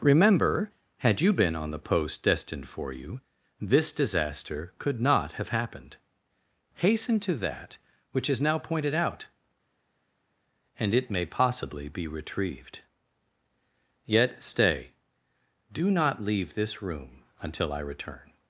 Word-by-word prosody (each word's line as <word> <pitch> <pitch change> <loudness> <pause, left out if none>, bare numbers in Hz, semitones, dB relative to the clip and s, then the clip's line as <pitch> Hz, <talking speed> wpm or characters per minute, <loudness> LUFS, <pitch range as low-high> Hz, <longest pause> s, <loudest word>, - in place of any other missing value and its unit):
Remember, 190 +7 +6 0.3
had 120 -3 +3
you 195 +4 +6
been 90 - +3
on 75 -1 -5
the 75 -1 -6
post 75 +1 -1
destined - - 0
for 65 - -7
you, 70 - -10 0.4
this - - +3
disaster 75 +3 -2
could 140 -5 -2
not 140 +5 +3
have - - -6
happened: - - -4 0.8
hasten 220 +4 +3
to 190 -4 -1
that 110 - -6 0.3
which 130 0 0
is 140 -3 +1
now 155 +2 +3
pointed 155 -2 -2
out, 170 +1 -1 1.5
and 105 +1 0
it 125 0 +2
may 90 -3 -1
possibly 105 - -1
be 80 +3 -6
retrieved. 80 -1 -6 1.2
Yet 120 +3 +3
stay - - +2 0.8
do 175 +6 0
not 150 - +2
leave 100 -5 -2
this 105 0 -3
room 65 -9 -9 0.2
until - - -3
I 75 - -4
return." 70 -1 -10
110 Hz, 130 wpm, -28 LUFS, -, 1.5 s, Remember